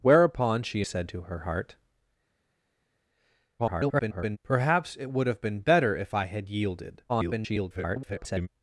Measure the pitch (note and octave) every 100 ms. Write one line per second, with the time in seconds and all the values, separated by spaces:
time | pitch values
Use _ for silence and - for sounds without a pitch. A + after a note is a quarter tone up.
0 | B2 D#3 E3+ - A#2+ A2+ A#2 G#2+ G2 F#2
1 | F2 F2+ F2 E2+ F2 E2 - - _ _
2 | _ _ _ _ _ _ _ _ _ _
3 | _ _ _ _ _ _ A#2 E2+ C#3+ C#3+
4 | A2 F#2 G#2+ G#2 - C3 C3+ F3 E3 -
5 | C3+ C3 B2 A2+ A2 G#2 G2+ E3+ B2 F2
6 | G2 G#2 F#2 G#2 G2 G#2 G2+ F2+ - -
7 | _ A#2 G2 A2+ A2 G#2 F#2 F#2+ F2 A2+
8 | C3+ G2 - F#2 F2 _